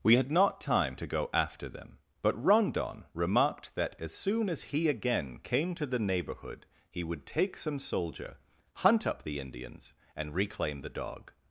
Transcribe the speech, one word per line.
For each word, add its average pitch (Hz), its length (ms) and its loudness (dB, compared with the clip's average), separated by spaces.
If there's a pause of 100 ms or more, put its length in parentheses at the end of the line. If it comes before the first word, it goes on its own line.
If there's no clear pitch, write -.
We 113 120 8
had 131 160 2
not 180 280 4
time 85 360 0
to 85 100 -6
go 78 280 -2
after 76 360 0
them; - 300 -14 (220)
but 107 220 2
Rondon 131 680 2
remarked 101 640 2
that 82 240 0
as 82 140 -4
soon 214 360 0
as 165 140 -4
he 165 240 0
again 101 520 0
came 165 360 -2
to 156 100 -2
the 123 140 0
neighborhood 82 680 -2 (240)
he 87 140 -4
would 82 220 -4
take 185 300 0
some 147 240 -4
soldier, 85 580 -4 (380)
hunt 220 300 4
up - 180 -2
the 73 160 -2
Indians, 64 540 -10 (220)
and 76 180 -4
reclaim 78 460 0
the 71 100 -6
dog. 62 420 -6 (180)